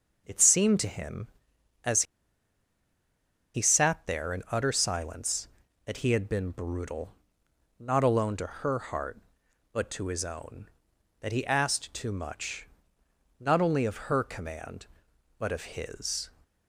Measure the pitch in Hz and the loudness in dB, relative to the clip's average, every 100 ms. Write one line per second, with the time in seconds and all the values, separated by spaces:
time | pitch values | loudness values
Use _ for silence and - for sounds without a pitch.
0 | _ _ - 98 - 87 151 202 98 - | _ _ -14 4 6 6 4 4 0 -4
1 | 78 85 - _ _ _ _ _ 120 110 | -8 -8 -10 _ _ _ _ _ 0 0
2 | - _ _ _ _ _ _ _ _ _ | 0 _ _ _ _ _ _ _ _ _
3 | _ _ _ _ _ 120 - - 151 165 | _ _ _ _ _ 0 4 6 4 2
4 | - 80 80 90 - 113 135 - - 85 | -2 -2 -2 -4 -2 0 2 2 0 0
5 | 80 87 - - - _ _ _ - 104 | -4 -6 -4 -4 -6 _ _ _ -8 -2
6 | 127 113 101 104 92 87 87 87 87 80 | 2 2 2 -2 -2 -4 -4 -4 -4 -6
7 | 87 _ _ _ _ _ _ _ 120 135 | -10 _ _ _ _ _ _ _ 0 4
8 | 131 113 107 101 87 - 143 131 - 76 | 6 4 2 -2 -6 -4 -2 -2 -4 -4
9 | 69 - _ _ _ _ _ 113 - - | -4 -10 _ _ _ _ _ -4 -4 -4
10 | 95 87 87 80 - 90 107 _ _ _ | -4 -2 -4 -8 -12 -16 -18 _ _ _
11 | _ _ 110 117 - 139 143 - - - | _ _ -2 -2 2 2 2 -2 -4 -6
12 | 120 95 78 - - - - - _ _ | -4 -4 -6 -6 -8 -10 -14 -20 _ _
13 | _ _ _ _ 127 165 175 147 113 - | _ _ _ _ 2 4 6 4 2 -2
14 | - 139 123 - 80 80 - 92 - - | 0 0 0 -6 -8 -8 -10 -12 -16 -20
15 | _ _ _ _ 107 85 - - - - | _ _ _ _ -2 -2 -4 -8 -8 -6
16 | - - - _ _ _ | -4 -4 -6 _ _ _